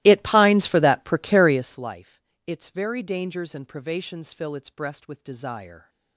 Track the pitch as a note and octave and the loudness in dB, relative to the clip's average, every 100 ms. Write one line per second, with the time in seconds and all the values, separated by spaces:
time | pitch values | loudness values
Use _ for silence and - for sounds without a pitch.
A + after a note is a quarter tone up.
0 | G#3 G3 - G#3+ G3+ G#3 - F3 D3 - | 6 4 4 4 6 4 2 2 4 2
1 | - E3 - G3+ E3+ C3 B2 - A#2+ F2+ | -2 -6 2 4 4 2 -4 -14 -14 -14
2 | F#2+ _ _ _ - E3 - F3+ G#3 B3 | _ _ _ _ -14 -14 -12 -10 -8 -8
3 | F#3 F#3 F#3 F3 E3+ C#3+ C3+ D3 C3+ E3+ | -8 -8 -6 -8 -10 -12 -14 -14 -8 -8
4 | F3+ E3+ D#3 - D#3 D3 - - C#3+ D3 | -8 -16 -16 -12 -10 -10 -14 -12 -12 -12
5 | - C#3+ - B2 C3 A#2 F#2 E2+ _ _ | -18 -18 -16 -12 -12 -12 -14 -20 _ _
6 | _ | _